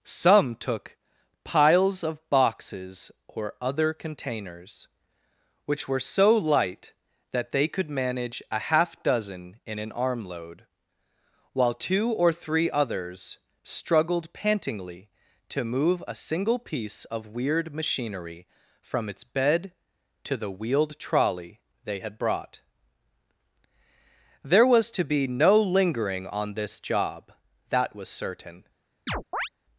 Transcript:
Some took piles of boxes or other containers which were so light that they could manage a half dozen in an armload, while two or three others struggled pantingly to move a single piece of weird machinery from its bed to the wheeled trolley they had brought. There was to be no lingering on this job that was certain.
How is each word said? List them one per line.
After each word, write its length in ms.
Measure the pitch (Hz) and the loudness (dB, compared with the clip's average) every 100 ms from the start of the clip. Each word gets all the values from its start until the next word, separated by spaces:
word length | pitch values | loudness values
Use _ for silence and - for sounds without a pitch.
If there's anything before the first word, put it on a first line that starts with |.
Some 520 | - - 175 208 139 | 0 4 6 6 4
took 420 | 117 - 113 - - _ _ _ _ | -4 -4 -4 -6 -20 _ _ _ _
piles 600 | - 165 151 175 190 190 | -2 4 6 6 4 0
of 240 | 156 156 _ | -6 -6 _
boxes 800 | 135 123 - - 95 92 95 - - - | 4 4 0 -8 -6 -8 -8 -10 -14 -12
or 260 | - 104 - | -8 -8 -4
other 320 | 127 139 156 | -4 0 -2
containers 920 | 156 160 151 139 113 95 87 92 - - _ _ _ _ _ _ _ | -2 -10 -6 -6 -6 -8 -12 -10 -12 -12 _ _ _ _ _ _ _
which 220 | - 147 - | -4 -4 -2
were 120 | 135 | 0
so 360 | - - 202 | 0 4 4
light 580 | 226 156 143 98 95 - _ _ _ _ | 4 4 2 2 -4 -18 _ _ _ _
that 200 | 127 120 | -4 -2
they 160 | 139 156 | 0 0
could 220 | - 156 | -2 -4
manage 540 | 143 127 127 123 - - | -2 -2 -2 -6 -8 -6
a 80 | 110 | -6
half 420 | - 160 170 - | 2 2 2 0
dozen 540 | 151 123 101 90 90 101 | 0 0 0 -10 -12 -16
in 140 | - 107 | -10 -8
an 120 | 110 | -6
armload, 760 | - 127 123 95 87 85 85 _ _ _ _ _ _ _ _ _ | -2 -2 -2 -6 -10 -10 -16 _ _ _ _ _ _ _ _ _
while 200 | 131 123 | 0 0
two 360 | 120 - 190 226 | 0 0 0 0
or 220 | 220 175 | 2 2
three 360 | 160 - 160 165 | 2 -2 0 0
others 680 | 143 135 101 90 92 - - _ _ | 0 0 -2 -4 -6 -6 -8 _ _
struggled 680 | - - - 160 160 175 160 | -4 -4 2 2 4 -2 -4
pantingly 760 | - 214 208 - 107 90 87 101 _ _ _ _ | -4 0 0 -2 -6 -8 -12 -18 _ _ _ _
to 160 | 139 | -4
move 400 | 117 123 156 180 - | -2 2 2 0 -4
a 80 | |
single 440 | 113 - 165 196 240 | -6 -2 -2 0 -2
piece 460 | - 139 107 - | -2 -6 -4 -4
of 220 | - 113 110 | -4 -8 -6
weird 460 | 113 131 160 156 | -4 0 0 -2
machinery 720 | 147 151 - 117 95 85 85 - _ _ _ | -4 -4 -2 -4 -6 -8 -12 -18 _ _ _
from 260 | - 123 107 | -6 -4 -4
its 160 | - | -8
bed 480 | - 135 139 170 180 _ _ _ _ _ | -6 0 2 0 -2 _ _ _ _ _
to 120 | - | -6
the 160 | 123 104 | -4 -4
wheeled 460 | 95 113 139 151 147 | -4 0 2 0 -4
trolley 640 | - 151 113 90 87 104 _ _ | 0 2 2 0 -10 -16 _ _
they 140 | - 101 | -6 -6
had 200 | 104 107 | -6 -2
brought. 420 | 117 90 - - _ _ _ _ _ _ _ _ _ _ _ _ _ _ _ _ _ _ | 0 0 -4 -20 _ _ _ _ _ _ _ _ _ _ _ _ _ _ _ _ _ _
There 220 | 135 185 | 2 6
was 260 | 254 233 214 | 8 6 4
to 140 | - | -2
be 220 | 143 147 135 | 0 0 0
no 340 | 123 160 214 | 4 6 6
lingering 680 | 202 185 185 123 101 95 95 | 6 4 2 2 -2 -2 -4
on 280 | 101 104 | -4 -2
this 240 | 101 104 - | -4 -4 -6
job 520 | - 107 90 85 - - _ _ _ | -2 0 0 -4 -18 -20 _ _ _
that 260 | 127 123 | -2 -2
was 140 | 104 95 | -6 -6
certain. 560 | - 101 90 87 87 _ _ _ _ - - - - - _ _ | -4 -4 -8 -14 -18 _ _ _ _ -10 -10 -8 -8 -8 _ _